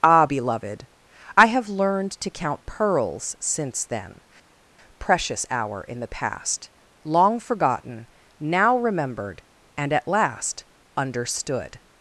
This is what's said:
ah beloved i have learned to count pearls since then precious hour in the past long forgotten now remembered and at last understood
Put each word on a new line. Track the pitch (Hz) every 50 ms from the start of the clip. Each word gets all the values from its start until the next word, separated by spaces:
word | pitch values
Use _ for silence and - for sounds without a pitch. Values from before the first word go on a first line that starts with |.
| -
ah | 160 165 165 156
beloved | 139 143 135 120 123 113 110 - 101 104 - - _ _ _ _ _ - - - - - -
i | 226
have | 226 226 262 226 208
learned | 202 190 196 196 196 190 196 196
to | - _ - 196
count | - - 170 170 180 - _
pearls | - - - 214 208 185 143 113 90 73 95 - - -
since | _ - - - - 151 131 - - -
then | - 127 107 98 - - - _ _ _ - _ _ _ _ _ _ _ - - - -
precious | _ - - 185 175 - - 117 - - -
hour | 127 120 110 104 104 98 -
in | - 120 120
the | 120
past | - - - 131 110 101 - - - - - - - _ _ _ _ _ _ _
long | 156 156 170 185 202 226
forgotten | 240 - - 240 190 160 135 120 - - 131 120 107 117 - _ _ _ _ _ _
now | 151 151 170 185 202 233 254
remembered | 247 240 233 202 170 147 131 120 107 101 101 90 - _ _ _ _ _ _ _
and | - 143 139
at | 151 143 -
last | 151 185 214 208 143 113 - - - - - - _ _ _ _ _ _
understood | 147 135 131 123 120 120 - - - - - 135 117 85 - - - _ _ _ _